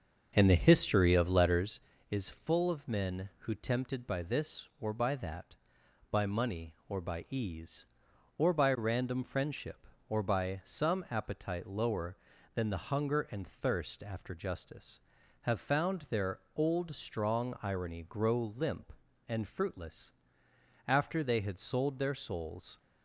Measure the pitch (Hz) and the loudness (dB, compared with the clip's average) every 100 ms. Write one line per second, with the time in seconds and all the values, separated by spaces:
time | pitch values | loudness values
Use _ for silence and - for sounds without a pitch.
0 | _ _ _ - 98 90 - 170 - 101 | _ _ _ 6 8 10 10 8 8 6
1 | 87 87 87 92 87 87 101 - _ _ | 8 6 6 6 6 4 0 -8 _ _
2 | _ 104 - - - 170 180 156 - 107 | _ -4 -4 -8 -2 0 0 -2 -2 -2
3 | 95 90 95 _ - 107 - 123 131 127 | 0 -4 -8 _ -6 -6 -2 -2 -2 -8
4 | 120 90 85 127 156 - - _ 107 110 | -4 -4 0 -2 -2 -8 -12 _ -6 -2
5 | 123 143 113 85 - - _ _ _ _ | -2 -2 -6 -8 -12 -20 _ _ _ _
6 | - 104 101 104 123 85 80 - _ 98 | -2 0 0 0 -2 -4 -10 -16 _ -6
7 | 90 85 - 135 104 80 82 - - _ | -4 -6 -6 -4 -4 -6 -10 -12 -14 _
8 | _ _ _ - 165 156 139 131 110 120 | _ _ _ 0 0 4 2 2 2 0
9 | 123 127 123 135 147 139 - - - - | 0 -2 -2 -2 -2 -4 -10 -12 -20 -20
10 | _ 107 101 95 92 95 - - 156 185 | _ -2 2 0 0 -4 -8 -2 0 0
11 | - 113 - 101 - 90 92 98 117 98 | -2 -4 -4 -8 -6 -6 -4 -2 0 0
12 | 85 - _ - - - 110 95 - 139 | -4 -10 _ -20 -8 -4 -2 -2 -2 -2
13 | 143 147 - 98 90 - 135 95 80 - | 0 -2 -2 -8 -10 -4 -2 -2 -4 -10
14 | 101 95 - 82 98 85 - - - - | -10 -10 -10 -6 -6 -6 -8 -16 -16 -18
15 | _ _ _ _ - 113 - 143 175 190 | _ _ _ _ -4 -4 -2 -2 0 -4
16 | - 110 95 95 _ - 156 170 175 143 | -4 -2 -2 -4 _ -2 0 0 -4 -8
17 | - - 107 113 123 120 101 95 87 85 | -8 -2 0 0 -2 -4 -4 -2 -4 -8
18 | 80 101 110 120 113 110 151 92 - - | -10 -2 0 2 -2 -4 -4 -4 -10 -20
19 | _ _ - 113 104 - 202 - 82 - | _ _ -6 -4 -4 -4 -4 -4 -12 -10
20 | - _ _ _ _ _ _ _ - 139 | -14 _ _ _ _ _ _ _ 0 2
21 | - 165 131 117 101 90 - 127 139 131 | 2 -2 0 0 0 -6 -4 0 -2 -2
22 | 139 139 - 90 80 87 - - _ _ | -4 -4 -4 -4 -4 -10 -14 -18 _ _